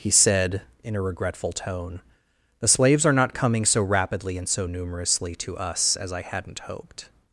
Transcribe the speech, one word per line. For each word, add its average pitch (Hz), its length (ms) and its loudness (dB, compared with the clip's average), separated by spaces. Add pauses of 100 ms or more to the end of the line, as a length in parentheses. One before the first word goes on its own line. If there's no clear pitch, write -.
He 107 80 -4
said, 95 540 4 (200)
in 110 120 -6
a 98 60 -2
regretful 92 500 -4
tone," 87 500 -8 (580)
The 113 80 0
slaves 143 380 6
are 151 80 6
not 131 220 2
coming 113 300 0
so 110 180 4
rapidly 95 520 -2
and 90 140 -6
so 98 160 -2
numerously 87 720 -4
to 85 220 -10
us - 400 -2
as 92 160 -8
I 90 80 -6
hadn't - 380 -10
hoped." - 500 -14 (240)